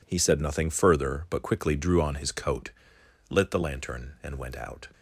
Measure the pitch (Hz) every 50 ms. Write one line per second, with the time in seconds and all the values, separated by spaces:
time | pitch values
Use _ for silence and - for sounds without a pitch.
0 | _ _ 92 87 - - 82 73 78 73 69 - 80 80 - - - 92 82 71
1 | 69 67 69 73 82 - - - - - 113 104 - 80 76 73 69 87 87 85
2 | 78 73 71 71 69 - - - - 73 67 65 - - _ _ _ - _ _
3 | _ _ _ _ _ _ - 95 98 - - 92 80 71 69 65 - - 62 62
4 | 62 65 67 - - 71 69 65 64 62 60 58 58 - - - - - - _